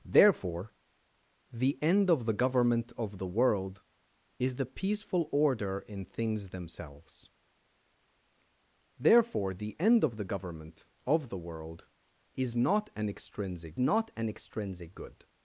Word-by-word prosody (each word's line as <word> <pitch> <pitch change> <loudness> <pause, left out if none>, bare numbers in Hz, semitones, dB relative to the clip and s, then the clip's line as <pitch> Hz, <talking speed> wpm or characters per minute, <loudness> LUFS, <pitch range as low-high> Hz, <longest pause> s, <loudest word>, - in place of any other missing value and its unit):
Therefore 95 - +4 0.8
the 130 +4 0
end 185 +5 +4
of 150 -9 +3
the 110 - +2
government 120 0 +2
of 105 -4 -4
the 95 - -4
world 95 -2 +1 0.6
is 125 0 0
the 135 - -1
peaceful 190 - -1
order 125 -10 +2
in 100 -2 -8
things 110 -3 -3
themselves. 85 -5 -10 1.7
Therefore 190 - +4
the 105 +3 -7
end 225 +6 +5
of 120 -8 +1
the 105 - -3
government 85 -5 -7 0.2
of 150 -1 +2
the 95 - -5
world 80 -1 -10 0.5
is 130 -2 -1
not 205 - +2
an 105 -1 -2
extrinsic 90 -5 -6
not 220 - +2
an 115 -1 -1
extrinsic 95 -5 -7
good. - - -13
110 Hz, 130 wpm, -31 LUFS, 95-140 Hz, 1.7 s, end